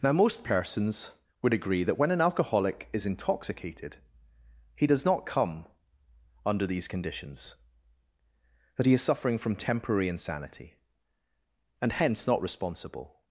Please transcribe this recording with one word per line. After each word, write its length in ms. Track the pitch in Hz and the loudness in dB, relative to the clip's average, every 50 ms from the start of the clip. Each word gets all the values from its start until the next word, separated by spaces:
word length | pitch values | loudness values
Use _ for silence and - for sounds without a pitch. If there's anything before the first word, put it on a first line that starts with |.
| - | 4
Now, 100 | 135 143 | 4 4
most 300 | 170 202 233 - - - | 4 4 4 2 -2 -2
persons 680 | - 104 92 87 - - - 104 107 107 - - - - _ _ _ _ _ - | 0 0 2 2 0 -2 0 0 0 0 -2 -4 -4 -8 _ _ _ _ _ 2
would 100 | 123 120 | 2 2
agree 300 | 101 - 95 95 90 90 | 2 2 0 2 2 2
that 140 | 90 78 | 2 2
when 120 | - 143 165 | 2 2 2
an 120 | 185 170 | 4 4
alcoholic 680 | 165 175 175 - 151 - - 101 95 98 - - - - | 2 2 2 2 0 2 2 2 2 0 -2 -6 -12 -6
is 140 | - 107 101 | -4 -2 -2
intoxicated 920 | 101 95 - - - - - - - 98 - - 85 76 - - 76 - - _ _ _ - - _ _ - - - - - - _ _ | -2 -4 -2 -2 -2 -2 0 -2 -6 -6 -6 -8 -10 -10 -10 -12 -12 -14 -16 _ _ _ -20 -20 _ _ -20 -20 -20 -20 -20 -20 _ _
he 120 | - 147 | 0 2
does 180 | 147 143 131 - | 2 2 2 4
not 220 | 185 185 131 - | 2 0 0 -2
come 400 | - - 139 120 87 80 80 85 - _ _ _ _ _ _ _ _ - - _ _ _ _ _ | -2 0 0 0 0 -2 -8 -12 -16 _ _ _ _ _ _ _ _ -20 -20 _ _ _ _ _
under 220 | 101 104 98 98 | -2 0 0 0
these 220 | 92 92 90 - | -2 -2 -2 -2
conditions; 680 | - - 92 85 82 - - - 71 69 - - - - _ _ _ _ _ _ _ _ _ _ _ _ _ _ _ _ _ _ _ _ _ _ _ _ | -4 -4 -4 -4 -4 -6 -8 -10 -12 -10 -8 -8 -8 -8 _ _ _ _ _ _ _ _ _ _ _ _ _ _ _ _ _ _ _ _ _ _ _ _
that 100 | - 127 | 0 4
he 60 | 131 127 | 6 6
is 100 | 123 - | 6 6
suffering 340 | - 143 - - 127 117 | 2 2 2 0 -2 -2
from 180 | 113 - 113 104 | 0 -2 -2 -2
temporary 520 | - - - 120 120 - - 110 98 95 | -2 0 -2 -2 -2 0 0 2 2 2
insanity, 720 | 90 87 85 - - 80 73 71 71 - - 60 - _ _ _ _ _ _ _ _ _ _ _ _ _ _ _ _ _ _ _ _ _ _ | 0 0 -2 -4 -4 -4 -6 -8 -12 -14 -16 -16 -20 _ _ _ _ _ _ _ _ _ _ _ _ _ _ _ _ _ _ _ _ _ _
and 140 | 135 120 - | -4 -2 0
hence 320 | - 170 139 110 - - | 0 0 0 0 0 0
not 160 | 123 123 - | 0 0 0
responsible. 760 | 90 90 - - 95 90 85 - - - - 65 64 69 _ _ _ _ | 0 -4 -4 -4 -4 -6 -6 -8 -10 -10 -10 -12 -12 -14 _ _ _ _